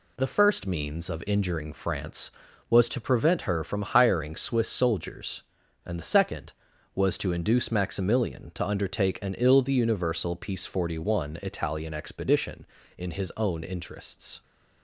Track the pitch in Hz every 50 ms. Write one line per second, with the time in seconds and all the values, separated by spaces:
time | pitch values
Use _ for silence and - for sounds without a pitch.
0 | _ _ _ - 131 - - - 208 208 202 - - 101 90 78 73 73 76 82
1 | 87 - 85 82 - - 101 104 95 92 85 78 76 76 71 - - 87 76 71
2 | 73 78 - - - - _ - - - - _ _ _ 117 120 117 - - 117
3 | - - 131 113 120 160 180 - - - 87 82 78 - - 101 101 - - 120
4 | 127 117 95 82 76 76 90 - - - 117 117 110 - - - 127 123 113 87
5 | - 113 104 107 - - - - - _ _ _ _ _ _ _ _ - 87 85
6 | 82 - - 101 98 - 82 73 69 - _ _ _ _ _ _ _ _ _ 95
7 | 95 95 - - - 95 87 87 85 101 117 123 - - 113 107 98 - - -
8 | 92 95 113 131 113 80 64 50 - 80 - - - 87 104 98 101 95 - -
9 | 98 95 90 - - 98 95 - 123 127 135 139 123 135 135 127 117 117 110 87
10 | 87 82 80 - - 87 87 - - - 95 90 - - - 95 87 85 82 80
11 | 80 98 110 92 73 73 78 - - 98 - - - 76 78 78 78 80 80 76
12 | - - - - 82 87 147 143 - - - - - _ - - - - _ -
13 | 90 90 80 98 95 87 - - 113 98 85 80 80 - 92 87 - - - -
14 | - - - _ - - - - _ _ _ _ _ _ _ _